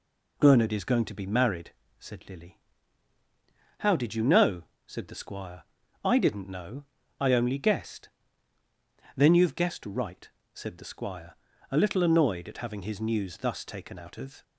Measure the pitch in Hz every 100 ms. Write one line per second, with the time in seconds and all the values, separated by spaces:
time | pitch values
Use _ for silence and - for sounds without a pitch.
0 | _ _ _ _ 143 131 110 104 - 120
1 | 110 101 98 113 123 87 - _ _ _
2 | - 101 - 90 85 _ _ _ _ _
3 | _ _ _ _ _ _ _ _ 208 165
4 | 117 110 117 190 160 90 - _ _ -
5 | 95 - - 98 92 92 _ _ _ _
6 | - 247 180 101 95 92 87 131 - _
7 | _ _ 135 123 123 139 214 160 - -
8 | - _ _ _ _ _ _ _ _ _
9 | - - 147 175 175 139 175 - - 104
10 | 98 92 - _ _ - 110 90 - -
11 | 110 92 85 - _ _ - 143 196 190
12 | 175 165 135 90 87 - 113 104 95 98
13 | 110 110 95 - 123 - - 101 - 92
14 | 85 - 135 - _